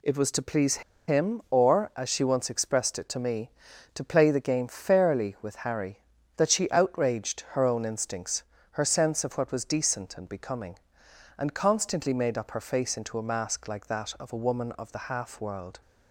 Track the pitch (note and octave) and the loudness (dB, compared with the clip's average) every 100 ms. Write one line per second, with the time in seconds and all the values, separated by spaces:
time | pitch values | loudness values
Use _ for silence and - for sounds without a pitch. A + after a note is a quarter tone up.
0 | - C#3 C3+ - - D3+ C#3 - - _ | 0 0 0 0 0 2 2 0 -6 _
1 | - C#3+ F#3 A#3 _ C3 B2 F3+ G#3+ - | 0 2 2 -4 _ 6 6 6 2 -6
2 | B2+ - C3 B2+ - A#2 - C3 - - | -4 0 2 2 0 -6 0 0 0 -6
3 | - B2+ B2 A2+ A#2 _ - - - - | -8 -4 -4 -4 -6 _ -20 -20 -16 -12
4 | C#3+ E3 D#3 C#3+ - B2+ B2 - - F#3+ | 2 6 6 6 2 0 -2 -8 4 6
5 | F3+ C3 G#2 G2 G#2+ - B2 A2+ F#2+ G#2 | 6 4 0 -4 -12 -8 -4 -4 -6 -10
6 | _ _ _ - D#3+ - F#3 E3+ F#3+ - | _ _ _ 0 2 2 2 4 2 2
7 | C#3 A#2 G2 - - C#3 B2+ A#2 A2+ A2 | 0 0 -6 -10 -6 2 2 2 -2 -6
8 | - F#2+ F2+ - _ _ _ - D3 - | -6 -8 -6 -8 _ _ _ -4 0 2
9 | D#3 D#3 C3+ - C3 B2+ - D#3 D#3 G#2+ | 2 0 -4 -4 -4 -4 -2 -2 0 -2
10 | F#2+ - F2+ G2+ - B2 F#2+ E2+ _ _ | -8 -12 -12 -12 -8 -8 -8 -14 _ _
11 | - - - - D3 - G3 G#3+ - F3 | -20 -20 -20 -6 -6 0 2 2 0 -2
12 | C#3 B2+ A#2+ A2 G#2+ A2+ - C3 B2 - | -2 0 0 -2 -6 -8 -2 -2 -2 -6
13 | A2 A2+ A2 A#2 A2 - - G#2 - A2 | -6 -6 -2 -4 -4 -6 -8 -10 -6 -6
14 | G#2+ - - A#2 A#2 B2 A#2+ - A2+ - | -6 -12 -10 -2 -2 0 -4 -8 -12 -12
15 | - B2+ A#2 - G#2 G2 F2+ - _ _ | -6 -6 -6 -8 -8 -6 -10 -16 _ _
16 | _ | _